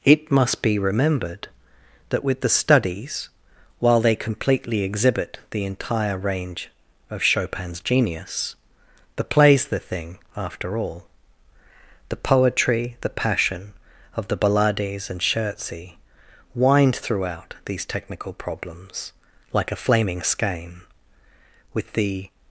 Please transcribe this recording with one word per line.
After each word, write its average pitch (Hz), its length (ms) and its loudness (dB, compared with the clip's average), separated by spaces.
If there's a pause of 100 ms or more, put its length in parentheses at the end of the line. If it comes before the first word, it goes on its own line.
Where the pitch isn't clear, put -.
It 151 280 6
must 135 320 2
be 107 160 2
remembered 101 680 -2 (600)
that - 140 -2
with 131 180 -2
the 120 80 0
studies, 107 800 0 (500)
while 120 220 6
they 113 140 4
completely 117 640 0
exhibit 104 560 0 (140)
the 104 120 -2
entire 101 540 -2
range 92 540 -4 (400)
of 101 100 -6
Chopin's 87 580 -2
genius, 92 760 -2 (600)
the 110 80 -4
play's 147 420 6
the 101 120 -4
thing 85 400 -8 (180)
after 92 400 -6
all. 90 300 -6 (1040)
The - 60 -2
poetry, 123 840 2
the - 80 -4
passion 98 640 -4 (420)
of 107 120 -6
the 104 100 -2
Ballades 104 760 0
and 92 100 -6
Scherzi 95 760 -6 (580)
wind 131 400 6
throughout 90 580 -4 (120)
these 95 200 -6
technical - 480 -8
problems 87 800 -10 (420)
like 101 180 0
a 107 80 -6
flaming 101 440 0
skein. 87 580 -4 (920)
With - 200 -6
the 98 380 -2 (200)